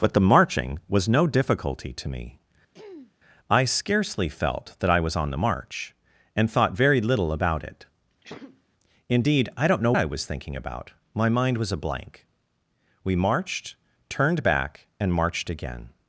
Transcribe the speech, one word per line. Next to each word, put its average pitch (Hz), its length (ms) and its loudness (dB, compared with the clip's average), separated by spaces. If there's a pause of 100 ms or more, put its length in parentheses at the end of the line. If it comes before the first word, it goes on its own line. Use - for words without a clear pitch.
But 104 140 0
the 104 40 6
marching 95 600 4 (100)
was 98 180 2
no 135 200 4
difficulty 110 640 -2
to - 160 -10
me, 62 300 -10 (1080)
I 123 160 4
scarcely 185 640 -2
felt - 520 -4
that 92 100 2
I 87 100 6
was 82 160 -2
on 76 140 -2
the 69 80 -4
march, 85 580 -4 (400)
and 110 160 2
thought 113 220 2
very 127 300 4
little 107 280 2
about 78 320 0
it. - 220 -16 (1300)
Indeed, 123 480 2
I 151 100 0
don't 143 140 2
know 117 160 4
I 110 80 2
was 71 200 -4
thinking 71 300 -8
about, 64 380 -10 (200)
my 110 160 2
mind 123 280 2
was 104 160 -2
a 90 40 -2
blank. 69 480 -8 (760)
We 95 140 0
marched, 113 580 -2 (340)
turned 151 320 0
back, 71 460 -2 (100)
and 92 160 0
marched 82 360 0
again. 62 400 -8 (200)